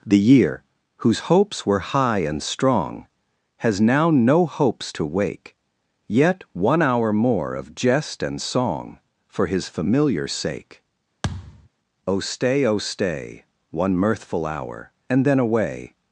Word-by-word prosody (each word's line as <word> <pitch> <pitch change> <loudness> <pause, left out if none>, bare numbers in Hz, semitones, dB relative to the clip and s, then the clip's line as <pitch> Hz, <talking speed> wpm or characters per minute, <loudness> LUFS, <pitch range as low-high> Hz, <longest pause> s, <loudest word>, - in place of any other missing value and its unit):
The 100 +1 +5
year, 125 +7 +5 0.3
whose 115 -3 +2
hopes 195 +5 +2
were 100 0 +2
high 120 - 0
and 75 -3 -3
strong, - - -1 0.5
Has 110 -5 -1
now 135 +9 +4
no 150 +4 +5
hopes 150 - -2
to - - -4
wake; - - -4 0.5
Yet 175 +7 +2
one 160 +2 +2
hour 120 -7 +2
more 105 - 0
of 65 0 -11
jest 125 +4 -1
and 70 -1 -5
song - - -3 0.3
For - - -2
his - - -3
familiar 140 - 0
sake. - - -7 1.3
Oh 95 +1 0
stay, 130 +7 0
oh 105 -1 +2
stay, - - -5 0.3
One 95 0 -1
mirthful 95 -3 -1
hour, 70 -6 -9 0.2
and 130 +1 +3
then 140 -2 +4
away. 105 - -2
115 Hz, 135 wpm, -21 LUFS, 95-140 Hz, 1.3 s, The